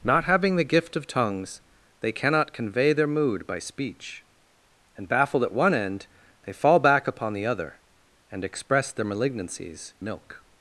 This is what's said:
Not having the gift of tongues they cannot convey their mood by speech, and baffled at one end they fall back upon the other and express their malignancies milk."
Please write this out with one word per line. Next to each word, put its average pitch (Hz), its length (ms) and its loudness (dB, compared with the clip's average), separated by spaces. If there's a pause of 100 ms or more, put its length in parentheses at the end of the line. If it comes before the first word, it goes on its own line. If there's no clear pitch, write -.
Not 135 220 4
having 185 300 2
the 170 80 2
gift 156 320 2
of 156 120 -6
tongues 101 540 -2 (380)
they 113 120 -2
cannot 147 420 0
convey 123 400 0
their 151 140 2
mood 147 380 0
by 90 140 -6
speech, - 680 -10 (720)
and 98 100 -10
baffled 131 360 2
at - 80 0
one 170 220 2
end 98 340 -4 (380)
they 101 80 -10
fall 160 260 6
back 143 280 4
upon 113 260 -6
the 101 120 -4
other 92 340 -6 (520)
and 95 120 -8
express - 480 -2
their 110 140 -4
malignancies 101 880 -6 (100)
milk." - 400 -12 (160)